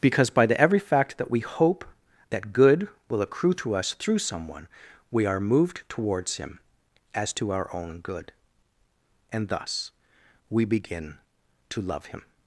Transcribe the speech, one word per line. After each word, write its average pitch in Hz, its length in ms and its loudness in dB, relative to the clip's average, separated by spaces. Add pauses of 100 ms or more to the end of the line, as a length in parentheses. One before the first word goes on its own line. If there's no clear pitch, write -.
Because 131 280 4
by 120 160 6
the 113 140 0
every 180 200 6
fact - 380 0
that - 140 -4
we 120 80 2
hope 165 460 0 (440)
that 104 220 -6
good 139 360 6 (200)
will 107 140 -2
accrue 175 320 0
to 120 200 -4
us 92 200 -4
through 214 240 -2
someone, 80 500 -8 (440)
we 110 140 2
are 95 140 0
moved 139 480 2
towards 98 500 -4
him - 200 -12 (560)
as 107 200 -4
to 104 180 -4
our 95 220 -4
own 85 260 -10
good; 87 320 -10 (1000)
and 110 160 -4
thus - 420 -6 (600)
we 113 140 2
begin 85 520 -4 (540)
to 110 120 -6
love 87 240 -6
him. - 160 -14 (240)